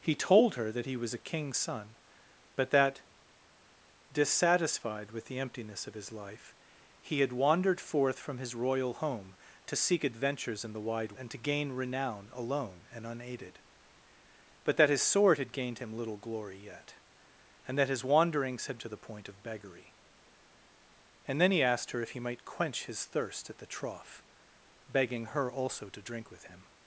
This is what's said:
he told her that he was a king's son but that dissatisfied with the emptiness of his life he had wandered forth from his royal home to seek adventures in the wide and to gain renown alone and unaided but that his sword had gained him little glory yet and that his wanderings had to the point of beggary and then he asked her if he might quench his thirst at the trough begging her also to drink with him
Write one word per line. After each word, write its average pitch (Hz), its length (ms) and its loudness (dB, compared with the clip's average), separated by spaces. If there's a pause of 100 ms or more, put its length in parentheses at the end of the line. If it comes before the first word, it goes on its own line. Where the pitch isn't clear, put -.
he 151 140 0
told - 400 6
her 110 160 -2
that 120 160 -2
he 131 100 -4
was 113 160 -2
a - 140 -10
king's 147 300 -4
son 110 420 -6 (580)
but 131 160 2
that 139 320 6 (1080)
dissatisfied 143 1000 2
with 113 160 -8
the 127 120 -6
emptiness 113 480 -8
of 104 80 -12
his 104 160 -10
life 104 440 -14 (440)
he 143 220 -2
had 127 120 4
wandered 170 460 4
forth 135 400 2
from 131 200 -8
his 120 160 -8
royal 127 400 0
home 107 420 -4 (300)
to 143 100 -4
seek - 260 2
adventures 123 640 -2
in 110 80 -8
the 107 80 -6
wide 110 380 -2
and 127 120 -12
to - 80 -10
gain 143 340 0
renown 127 600 -4
alone 120 580 -4
and 113 140 -10
unaided 117 540 -10 (1040)
but 143 120 2
that 147 140 8
his 139 120 4
sword 202 360 6
had 123 140 -4
gained 123 260 -4
him 110 180 -8
little 113 220 -4
glory 104 400 -8
yet 95 380 -16 (720)
and 131 120 -2
that 139 100 4
his 127 160 -2
wanderings 143 640 2
had 123 160 -8
to 113 100 -10
the 104 80 -8
point 104 320 -12
of 98 140 -18
beggary 101 540 -12 (1300)
and 139 120 -2
then 185 120 6
he 170 120 4
asked 123 280 2
her 120 100 -2
if 113 120 -4
he 123 60 -8
might 120 280 -6
quench - 400 -4
his 113 180 -8
thirst - 460 -4
at - 80 -12
the - 80 -14
trough - 580 -10 (640)
begging 123 380 2
her 127 260 -2
also 127 380 -4
to 107 100 -14
drink 113 300 -10
with 90 140 -18
him 92 240 -20 (180)